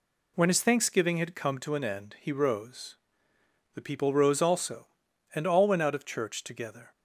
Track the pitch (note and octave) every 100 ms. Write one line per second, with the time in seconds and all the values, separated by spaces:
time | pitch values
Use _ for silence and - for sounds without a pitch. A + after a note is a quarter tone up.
0 | _ _ _ - E3+ F3 - A#3+ - F#3+
1 | E3+ E3+ E3 - C#3+ C3+ D3 D3 B2 G2+
2 | G#2 - - C#3 C#3 G#2 A2+ B2+ - -
3 | _ _ _ _ _ _ _ - - C#3
4 | C#3 C#3 C#3+ C#3+ E3+ F3 - A2+ - _
5 | _ _ _ D#3 E3+ F3 G3+ F#3 D3+ C#3
6 | - - G#2+ - - A#2+ A2+ A2 A#2+ _